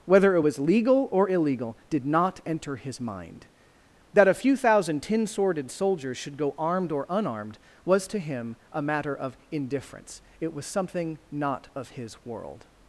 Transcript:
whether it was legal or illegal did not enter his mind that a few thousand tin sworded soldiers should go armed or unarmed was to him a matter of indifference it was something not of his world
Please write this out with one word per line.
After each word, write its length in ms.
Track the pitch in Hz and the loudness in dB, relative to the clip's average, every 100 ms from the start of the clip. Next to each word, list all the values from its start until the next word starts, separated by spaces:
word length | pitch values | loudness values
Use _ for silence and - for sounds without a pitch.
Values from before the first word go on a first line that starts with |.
whether 300 | - 196 196 | 8 6 8
it 60 | 180 | 6
was 200 | 151 147 | 4 2
legal 480 | 147 214 233 269 269 | 2 4 6 4 4
or 180 | 190 196 | 2 2
illegal 480 | 185 151 127 117 110 _ | 2 2 0 -4 -10 _
did 160 | 156 135 | -4 2
not 340 | 160 185 180 156 | 2 2 -2 -6
enter 300 | 160 147 135 | -6 -6 -10
his 240 | 135 120 | -10 -8
mind 480 | 120 95 85 - - _ _ _ _ _ _ | -8 -10 -14 -18 -20 _ _ _ _ _ _
that 140 | 196 190 | 6 6
a 60 | |
few 220 | 175 262 269 | 4 2 2
thousand 460 | 233 214 165 147 | 4 4 2 -4
tin 260 | - 220 214 | -2 -2 -2
sworded 420 | - 196 156 127 | 0 0 0 -6
soldiers 480 | - 196 180 131 123 | -2 -2 -2 -4 -8
should 180 | 156 143 | -10 -4
go 200 | 143 143 | -4 -2
armed 340 | 160 185 175 | -2 -2 -2
or 140 | 147 139 | -4 -2
unarmed 500 | 190 208 110 107 107 _ _ 170 | -4 -2 -6 -10 -14 _ _ 2
was 220 | 196 196 | 2 2
to 100 | 214 | -6
him 380 | 156 127 117 113 _ | -4 -6 -6 -12 _
a 100 | 156 | -6
matter 340 | 147 151 143 139 | -2 -2 -2 -6
of 220 | 135 - _ | -6 -10 _
indifference 680 | 160 127 135 - - - - _ - | -6 -4 -6 -6 -18 -18 -20 _ -8
it 120 | 165 | -8
was 140 | 147 - | -6 -6
something 540 | 202 185 180 160 156 _ | -4 -4 -4 -6 -8 _
not 380 | 147 143 131 - 139 | -4 -4 -4 -8 -12
of 140 | 120 | -12
his 360 | 139 113 - 120 | -12 -12 -14 -12
world 400 | 107 80 69 - _ | -12 -12 -16 -20 _